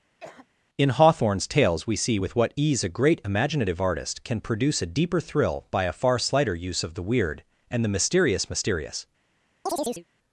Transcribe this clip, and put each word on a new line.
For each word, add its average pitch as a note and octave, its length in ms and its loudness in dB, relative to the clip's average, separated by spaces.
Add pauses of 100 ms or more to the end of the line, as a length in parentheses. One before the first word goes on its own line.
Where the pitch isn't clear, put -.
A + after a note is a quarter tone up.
(760)
In C#3 100 4
Hawthorne's A#2+ 580 4
tales F2+ 400 2
we A2 100 -2
see A2 220 0
with G2 200 -2
what A#2 200 2
ease C#3+ 280 0
a F#2+ 60 -4
great C#3 360 2
imaginative G#2 560 0
artist E2 420 -2
can A2 160 -4
produce A#2+ 440 -2
a E2+ 80 -6
deeper F3 280 0
thrill F2+ 520 -2
by F#2+ 140 0
a E2+ 60 0
far B2+ 280 0
slighter C3+ 340 0
use F2 300 -4
of E2 100 -8
the F2+ 80 -8
weird F#2 420 -2 (280)
and A#2 120 0
the G#2+ 60 0
mysterious G2+ 600 0
mysterious. D#2 580 -4 (1300)